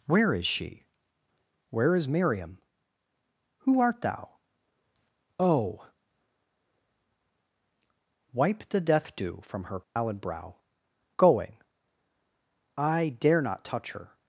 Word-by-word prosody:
Where 205 +8 +4
is 85 - -3
she? - - -2 0.8
where 155 +10 +3
is 170 -6 0
Miriam? 115 - -1 1.0
who 265 -1 +3
art 240 -1 +2
thou? - - -5 1.1
Oh! 175 -5 +1 2.5
wipe 210 +3 0
the 200 - +1
death 160 -1 +1
dew 95 +1 -7
from 105 -2 -10
her 95 +1 -8
pallid 110 +2 -5
brow; - - -9 0.6
going - - +5 1.2
I 160 +3 +1
dare 150 +6 +3
not 135 - -5
touch - - -6
her - - -15
155 Hz, 100 wpm, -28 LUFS, -, 2.5 s, going